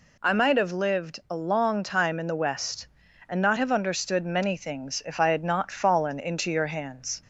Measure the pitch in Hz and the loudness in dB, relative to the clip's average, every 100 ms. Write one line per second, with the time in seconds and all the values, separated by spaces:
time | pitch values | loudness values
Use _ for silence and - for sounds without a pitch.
0 | _ _ 175 202 254 262 185 180 196 190 | _ _ 0 4 4 4 2 0 0 0
1 | 165 - _ 170 165 214 233 214 185 190 | -2 -14 _ -6 0 2 2 0 0 2
2 | 170 160 170 160 151 135 - - - _ | 2 0 -2 0 0 0 -6 -8 -14 _
3 | - - - 180 196 220 262 240 190 175 | -20 -20 -6 2 2 2 2 2 0 -4
4 | - 185 175 180 202 180 165 139 135 - | 0 -2 0 0 0 -4 -6 -8 -6 -8
5 | - - 160 160 165 175 - - 196 175 | -8 2 2 2 0 -2 -2 0 4 4
6 | 151 143 170 165 180 160 151 156 139 127 | 2 -4 -4 -4 -2 0 0 -4 -8 -10
7 | - - | -10 -8